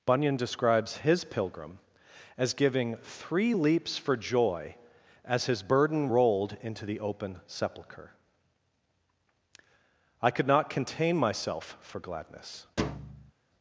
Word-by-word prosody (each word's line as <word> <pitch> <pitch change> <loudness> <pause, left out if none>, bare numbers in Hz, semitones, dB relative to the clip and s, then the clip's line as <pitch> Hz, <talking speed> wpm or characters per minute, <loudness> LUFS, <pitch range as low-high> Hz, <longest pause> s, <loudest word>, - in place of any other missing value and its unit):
Bunyan 135 +3 +4
describes 115 -3 +1
his 165 +3 +3
pilgrim 95 - -6 0.6
as 125 -1 +1
giving 130 -5 +1
three 190 - -1
leaps 160 -4 +2
for 140 -2 +1
joy 120 +1 0 0.5
as 125 0 0
his 120 -6 -1
burden 145 +5 +3
rolled 105 -5 +3
into 110 -2 -9
the 105 +1 -5
open 105 -3 -6
sepulchre. - - -8 2.1
I - - +5
could - - -1
not 140 +2 +5
contain 160 +5 0
myself 150 - -2
for - - -12
gladness.' - - -12
125 Hz, 110 wpm, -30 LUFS, 115-150 Hz, 2.1 s, I